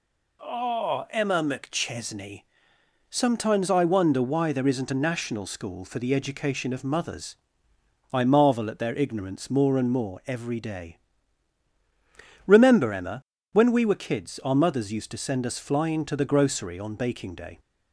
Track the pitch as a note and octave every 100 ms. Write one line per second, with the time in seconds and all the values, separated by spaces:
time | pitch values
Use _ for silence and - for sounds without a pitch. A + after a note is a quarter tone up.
0 | _ _ _ _ - A#3+ B3 A#3 F#3+ C3+
1 | - G#3+ G#3 F3 D3+ B2+ - - - A#2+
2 | G#2+ G#2 G2+ G2+ _ _ _ _ _ _
3 | _ - B3 A#3 A3 G#3 F3+ F3+ F3 F#3+
4 | E3+ C3 B2 D#3+ E3 C3+ C3+ C3 B2+ C3+
5 | D#3 E3 - A2 F#2+ - G#2 F2+ F#2 B2+
6 | B2 C3+ C#3 C#3 C#3+ C3+ B2 B2+ C3+ D#3
7 | E3 F2+ - - _ _ _ _ _ _
8 | _ C3 B2 C#3+ C#3+ A#2 A2 A2 A#2 B2
9 | C#3+ A2 F#2+ G2 - C3+ C#3 C3 B2 B2+
10 | G#2 F#2 - B2 A#2+ A#2 A2+ F#2+ E2 -
11 | _ _ _ _ _ _ _ _ _ _
12 | _ - - - - G#3 C4 A3+ A#2+ G2
13 | F2+ A#2+ _ _ _ G3+ A#3+ A#3 A3+ F#3
14 | - C3 F2 - C3 C3+ E3+ C3 G2+ A2
15 | - A2+ - C3 A#2+ - - C#3+ D#3+ D#3+
16 | D3+ D3 C3+ C#3+ C#3 - F#2+ F2 G#2+ G#2
17 | B2 A2+ G2+ E2+ E2+ E2+ _ _ _